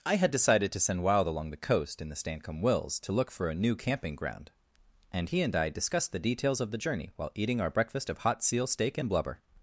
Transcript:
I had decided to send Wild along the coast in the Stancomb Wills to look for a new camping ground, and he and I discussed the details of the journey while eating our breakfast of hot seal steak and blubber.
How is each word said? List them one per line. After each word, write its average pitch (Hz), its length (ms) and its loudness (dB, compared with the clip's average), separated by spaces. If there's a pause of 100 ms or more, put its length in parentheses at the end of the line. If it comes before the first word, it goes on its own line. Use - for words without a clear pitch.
I 175 120 4
had 185 160 4
decided 110 400 6
to 98 80 -4
send 90 240 2
Wild 98 240 4
along 78 240 -2
the 73 60 -10
coast 87 440 0
in 76 80 -8
the 80 60 -8
Stancomb 80 460 -6
Wills 101 400 0
to - 100 -6
look 120 180 0
for 85 200 -2
a 78 60 -2
new 107 200 2
camping 87 400 -4
ground, 69 340 -8 (640)
and 87 180 -2
he 180 160 0
and 87 140 0
I 80 140 2
discussed - 420 -2
the 87 80 -4
details 123 400 0
of 107 100 -2
the 117 80 -4
journey 113 380 -4
while 76 180 -6
eating 113 260 -2
our 85 80 0
breakfast - 400 -2
of 82 100 -6
hot - 260 0
seal 123 240 0
steak - 280 0
and 120 120 -4
blubber. 78 320 0 (220)